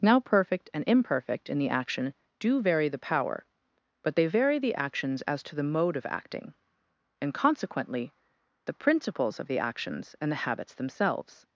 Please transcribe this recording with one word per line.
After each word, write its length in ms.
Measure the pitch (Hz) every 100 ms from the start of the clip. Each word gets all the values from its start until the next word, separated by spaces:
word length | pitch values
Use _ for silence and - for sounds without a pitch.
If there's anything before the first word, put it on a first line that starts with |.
Now 180 | 208 254
perfect 500 | - 202 185 185 -
and 100 | 151 -
imperfect 600 | 247 240 131 - 117 -
in 100 | 143
the 100 | 139
action 440 | 127 127 - 131 - _ _
do 220 | 220 269
vary 280 | 190 160 151
the 80 | 151
power, 480 | - 156 - - _ _ _ _ _ _
but 140 | 156
they 100 | 165 165
vary 300 | 214 277 294
the 160 | 254
actions 480 | - 139 - 135 131
as 200 | - 143
to 120 | -
the 80 | 143
mode 320 | 143 156 175
of 100 | 143 -
acting, 460 | 87 - - - - _ _ _ _ _ _
and 120 | 143
consequently 760 | - 285 311 185 - - 123 123 _ _ _ _ _
the 80 | -
principles 680 | - - 311 226 - 120 -
of 80 | -
the 120 | 131
actions 560 | 117 - - 73 - -
and 120 | 151
the 120 | 147 135
habits 260 | 117 -
themselves. 720 | - 131 - 196 - - - _